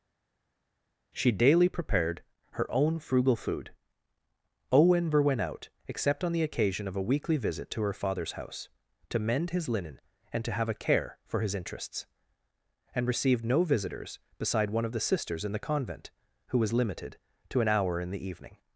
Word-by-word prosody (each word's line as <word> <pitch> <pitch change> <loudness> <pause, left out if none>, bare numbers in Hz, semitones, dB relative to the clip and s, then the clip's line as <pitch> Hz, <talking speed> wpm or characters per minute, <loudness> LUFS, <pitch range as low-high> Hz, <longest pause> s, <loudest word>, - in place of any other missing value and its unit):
She 125 - +4
daily 155 - +6
prepared 90 - -1 0.3
her - - -2
own 150 +7 +3
frugal 130 -4 +3
food; - - -5 1.0
owen 170 +5 +7
never 150 -2 +4
went 135 -5 +2
out 80 -5 -5 0.2
except 145 +5 -1
on 175 - 0
the 165 -1 +1
occasion 105 -9 0
of 95 - -6
a 95 - 0
weekly 145 - +1
visit 125 -9 -3
to 110 - -2
her 100 -1 +1
father's 95 -4 -3
house - - -9 0.4
to 120 - 0
mend 125 +11 0
his 175 -2 -2
linen 90 - -3 0.3
and 115 - -1
to 120 - -2
have 115 +2 0
a - - 0
care - - 0
for - - -2
his 105 -2 -1
interests, 90 -3 -6 0.9
and 125 0 0
received 125 -1 +2
no 130 +10 +3
visitors 115 - -2 0.2
beside 105 -2 +1
one 115 +1 0
of 115 - -5
the 115 - -1
sisters 105 - -1
in 105 - -3
the 105 - -3
convent, 145 -5 -4 0.4
who 125 - +1
was 115 -1 +1
limited 115 -6 -1 0.3
to 130 - +1
an 115 - +2
hour 95 -5 +2
in 90 0 -5
the 95 0 -6
evening. 90 -2 -10
115 Hz, 180 wpm, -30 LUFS, 100-145 Hz, 1.0 s, owen